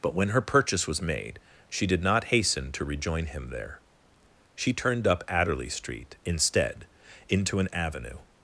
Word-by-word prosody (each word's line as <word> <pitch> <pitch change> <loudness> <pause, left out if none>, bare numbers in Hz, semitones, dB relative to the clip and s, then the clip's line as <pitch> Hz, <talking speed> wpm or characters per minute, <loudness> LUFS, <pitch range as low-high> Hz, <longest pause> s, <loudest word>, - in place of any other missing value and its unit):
But - - -2
when 95 +2 +2
her 130 +5 +3
purchase 115 -12 +3
was 80 +3 -2
made, 80 -3 -5 0.3
she, 105 - -1
did 90 -2 +1
not 105 +5 +3
hasten 90 - +2
to - - -4
rejoin 80 +3 -3
him 60 -4 -10
there. - - -10 0.7
She 130 - 0
turned 120 -2 0
up 90 0 +3
Adderley - - 0
Street, - - -8
instead, 85 -4 +2 0.4
into 95 0 +1
an 95 - +1
avenue. 80 -8 -5
90 Hz, 165 wpm, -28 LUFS, 75-100 Hz, 0.7 s, her